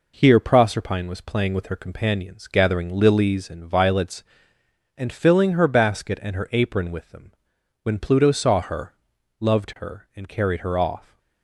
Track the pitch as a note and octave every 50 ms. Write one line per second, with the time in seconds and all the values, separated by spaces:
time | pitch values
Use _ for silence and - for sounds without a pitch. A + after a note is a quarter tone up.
0 | _ _ _ - - C#3 A#2+ A2 - - - B2+ A#2 G2+ - A2 - - F#2+ F#2
1 | F2 F2+ F2+ - - - - G#2+ G2 F#2+ F#2+ F#2+ - - F#2+ - - F#2 F2 -
2 | A2 A2 G#2 G2 F2+ G2 - - - - - G2+ F#2+ F2+ F2+ F2 E2+ F2 F2+ G2
3 | G#2+ G#2+ G#2+ G#2 G#2 G2 G2 F#2+ F#2 - E2+ E2+ E2 E2+ - F#2 F#2 F#2+ F#2+ G2
4 | F2 E2+ - - _ _ _ _ _ _ _ _ _ _ _ _ _ _ _ -
5 | C3 A#2+ - - - E3 F3 F#3+ G3 F#3+ F3 E3+ F3 D3 B2+ A#2+ A2+ G#2+ G2+ -
6 | - - G2+ - - G#2 F#2 F#2+ - - - A#2 A#2+ - - G#2 F2 E2+ E2+ D#2+
7 | - _ - - F#2 F#2+ _ _ _ _ _ _ _ _ _ _ _ A2+ A2 G2+
8 | - - C3+ C3+ C#3+ C#3+ C3+ - - C3 G#2 F#2 E2+ - E2 D#2 - - _ _
9 | _ _ _ _ _ _ _ _ A2 A2 A2 A2 G#2 - - - F2 - - G2
10 | _ _ _ G2+ G2 - - - G#2 F#2+ F2+ E2 - F2+ F2+ F2+ F2+ D#2 D#2 -
11 | _ _ _ _ _ _ _ _